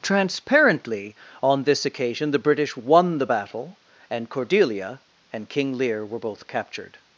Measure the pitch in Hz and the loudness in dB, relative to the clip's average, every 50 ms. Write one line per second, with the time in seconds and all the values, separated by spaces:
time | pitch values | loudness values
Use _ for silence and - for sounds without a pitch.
0 | - - 196 196 196 180 - - _ - 262 302 302 247 170 135 - 117 110 101 | 0 0 2 2 2 0 -4 -10 _ 2 4 6 6 4 2 0 -4 -6 -6 -6
1 | 101 107 - - - - - - - 135 139 139 127 143 143 - - 139 - - | -8 -12 -16 -20 -20 -20 -8 -2 2 2 2 2 2 2 2 2 0 -6 -4 -2
2 | 127 120 113 - 151 151 143 135 107 151 147 135 147 139 - 131 113 127 156 170 | -4 -4 -2 -2 -2 0 -2 2 2 2 2 2 0 -4 -4 -10 2 6 6 6
3 | 180 175 165 143 127 113 120 107 101 - - 113 131 165 202 _ _ _ _ _ | 6 4 0 -2 0 0 0 -2 -2 -6 -10 -10 -10 -12 -16 _ _ _ _ _
4 | - _ 113 117 117 - - 135 123 107 180 214 185 131 107 98 92 98 127 135 | -10 _ -8 -8 -6 -6 -6 -6 -2 2 4 4 4 2 0 -6 -8 -10 -12 -14
5 | _ _ _ _ _ _ - 113 107 107 - 143 139 139 131 123 131 120 110 107 | _ _ _ _ _ _ -12 -12 -12 -6 -4 -4 -2 -2 -2 -2 -2 -2 -2 -4
6 | 107 101 110 117 - 113 101 - - - - 120 104 - - - 95 - - - | -6 -8 -10 -8 -8 -8 -8 -10 -14 -8 -8 -8 -6 -6 -12 -14 -14 -16 -20 -20
7 | _ _ _ | _ _ _